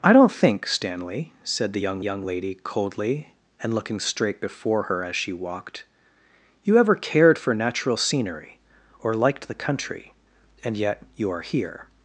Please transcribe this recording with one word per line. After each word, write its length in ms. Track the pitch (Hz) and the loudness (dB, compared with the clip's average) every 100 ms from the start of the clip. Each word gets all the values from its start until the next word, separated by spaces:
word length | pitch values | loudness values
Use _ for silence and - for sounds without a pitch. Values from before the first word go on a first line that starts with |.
'I 100 | 175 | 8
don't 180 | 254 254 | 8 8
think, 340 | - 160 98 | 6 2 2
Stanley,' 680 | - - 98 90 87 110 160 _ | -4 -6 -6 -8 -6 -8 -8 _
said 300 | - - 107 | -10 -4 -4
the 80 | 101 | -2
young 240 | 95 95 | -4 -4
young 240 | 101 98 | -4 -4
lady 340 | 95 90 95 92 | -4 -4 -6 -8
coldly, 680 | - 113 101 101 107 147 151 _ _ _ | -6 -4 -4 -2 -4 -4 -8 _ _ _
and 100 | 113 | -4
looking 260 | 110 - 104 | -4 -4 -6
straight 420 | - - 107 - | -4 -2 -2 -2
before 420 | 101 - 110 110 | -8 -6 -2 -2
her 200 | 95 90 | -2 -4
as 140 | 90 85 | -4 -6
she 160 | - | -6
walked, 520 | 87 87 90 - - - _ _ _ _ _ _ _ | -6 -8 -8 -12 -18 -18 _ _ _ _ _ _ _
'you 140 | - 226 | 4 4
ever 180 | 214 | 6
cared 440 | 190 - 151 165 156 | 2 2 6 8 6
for 160 | - | 2
natural 420 | 110 117 - 135 113 | 0 0 -2 -2 0
scenery 600 | - 143 101 78 - - _ _ _ _ | 0 0 -2 -8 -16 -20 _ _ _ _
or 140 | 113 | -4
liked 320 | 113 123 - - | 0 0 -2 -12
the 80 | |
country 580 | 120 - 139 - 87 - _ _ _ _ _ | -8 -6 -6 -6 -12 -14 _ _ _ _ _
and 140 | 120 107 | -8 -2
yet 260 | 101 - - - | -4 -4 -12 -6
you 140 | 101 | -4
are 100 | 85 | -4
here. 460 | - 143 87 - - _ | -4 -4 -4 -10 -20 _